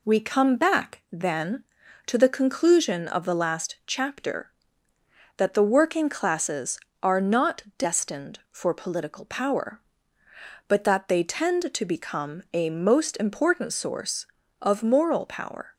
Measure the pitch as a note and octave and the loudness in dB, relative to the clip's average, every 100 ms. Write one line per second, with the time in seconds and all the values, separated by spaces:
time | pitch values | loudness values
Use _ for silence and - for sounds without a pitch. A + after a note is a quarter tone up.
0 | G#3+ A3 G#3+ C4+ C4+ A#3+ F4+ E4 - - | 2 0 2 2 4 4 2 2 -2 -18
1 | _ E3+ F3+ D#3+ D#3+ B3+ _ _ - - | _ -4 -2 -2 -2 -6 _ _ -20 -16
2 | - A#3+ C4 C4 C4+ C4 E4 F4 D4+ F3 | -4 4 4 4 0 2 6 6 4 -4
3 | E3+ - F3 F3 E3 D#3+ - - - - | -4 -4 -2 0 0 -2 -6 -10 -8 -4
4 | C#4 C#4 - E2 - _ _ _ _ _ | -4 -4 -6 -6 -10 _ _ _ _ _
5 | _ _ _ - F#3+ G#3+ G#3 C4 D#4+ D#4+ | _ _ _ -2 0 2 4 4 4 0
6 | D4+ - G3 D#3 - D3 B2 - _ _ | -2 -2 -2 -2 -4 -4 -6 -10 _ _
7 | F#3+ F#3 F#3+ A#3 D#4+ - G#3 _ F3 - | 0 2 2 2 2 -4 -18 _ -2 -2
8 | - D3 C#3 - _ - F3 E3 F#3 F3 | -4 -10 -12 -16 _ -4 -2 -2 -4 -6
9 | D3+ - - - C4+ A#3 - A3 _ _ | -6 -12 -12 -6 -2 -2 -4 -12 _ _
10 | _ _ _ - - - _ G3+ G#3 F#3+ | _ _ _ -20 -20 -20 _ 2 4 0
11 | - F3+ E3+ - E4 F4+ E4 - F3+ D#3+ | 2 0 0 -2 0 0 -2 -4 -4 -4
12 | - D#3 D3 D#3+ - E3+ E3 D#3+ F#3 C#4 | -4 -6 -6 -10 -6 -2 -2 0 4 4
13 | D4+ - G#3 - D#4+ F4 A3+ - C#3 - | 2 -2 -4 2 0 2 -2 -6 -6 -6
14 | - - - _ _ _ G3 G#3 A3+ C4 | -6 -8 -10 _ _ _ -2 0 4 4
15 | E4 B3 - - - - - | 4 0 -4 -10 -10 -10 -14